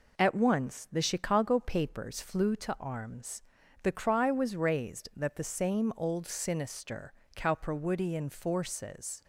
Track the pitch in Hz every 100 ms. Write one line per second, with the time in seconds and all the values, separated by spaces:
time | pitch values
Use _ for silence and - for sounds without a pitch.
0 | _ - 190 202 247 165 127 - - 160
1 | 160 175 - 208 220 247 - 175 151 117
2 | 110 - - 185 202 214 - - 135 120
3 | 110 123 - - - _ - - 190 -
4 | - 220 262 269 254 190 160 156 113 -
5 | - - 143 - 156 - 185 208 220 -
6 | 165 170 165 - - 165 139 - - 107
7 | 98 - _ - 165 156 - 151 160 185
8 | 185 160 147 - 170 175 175 - 104 92
9 | - -